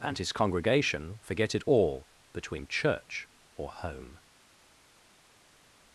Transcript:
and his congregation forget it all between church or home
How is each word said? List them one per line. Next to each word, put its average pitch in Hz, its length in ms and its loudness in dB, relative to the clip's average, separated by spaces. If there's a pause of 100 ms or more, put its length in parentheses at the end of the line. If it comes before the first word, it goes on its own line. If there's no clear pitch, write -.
and 143 160 -4
his 92 140 -4
congregation 95 880 2
forget 107 320 -2
it 107 120 0
all 85 420 4 (260)
between 71 360 -8
church - 600 -2 (280)
or 71 120 -6
home 71 500 -10 (1800)